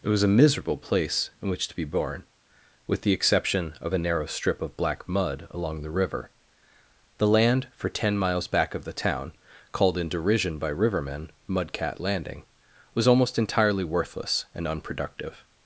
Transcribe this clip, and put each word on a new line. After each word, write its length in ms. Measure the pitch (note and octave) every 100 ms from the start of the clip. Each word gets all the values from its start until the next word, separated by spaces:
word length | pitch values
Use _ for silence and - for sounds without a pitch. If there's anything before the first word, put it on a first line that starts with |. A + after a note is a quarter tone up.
It 60 | B2
was 140 | G#2
a 160 | G2+ G#2+
miserable 380 | D3 F#2+ D#2+ D2
place 520 | - G2 D#2+ - - _
in 60 | G2+
which 180 | F#2 -
to 80 |
be 80 | -
born. 400 | D2+ F2 C#2+ C#2+ - _ _ _ _ _ -
With 160 | F#2
the 80 | G#2
exception 640 | F#2+ - F#2+ - F#2+ E2 -
of 140 | E2+
a 60 | F2+
narrow 260 | E2+ E2+
strip 360 | D2+ - - -
of 140 | D#2+
black 320 | - D#2+ D2 -
mud 400 | F#2+ E2+ C#2+ -
along 320 | F2 E2 D#2+
the 80 | D2+
river, 400 | E2+ F#2 - - _ _ _ _ _ _ _ _ _
the 80 | G#2+
land 400 | A2 A#2 C3 -
for 120 | _ -
ten 300 | - G#2+ G#2
miles 300 | F#2+ F2+ -
back 260 | F2 D#2+
of 100 | E2+
the 100 | D#2+
town 400 | - G2 C2+ C#2 - _ - _
called 260 | - F#2+ F2
in 120 | E2
derision 480 | E2+ F2 A2 F2+ D#2
by 140 | D#2
rivermen 580 | D2+ A2+ F#2 C#2 D2 D#2+ _ -
'Mudcat 520 | F#2+ E2 - D#2+ -
Landing' 460 | F2+ G2 D2 - - _ _ _ _
was 120 | - A#2
almost 300 | B2 B2 -
entirely 460 | G#2+ - G#2+ G2
worthless 600 | E2+ E2+ E2 - - - -
and 120 | - D#2+
unproductive. 760 | D#2 - D2+ C#2+ - D2 - _ _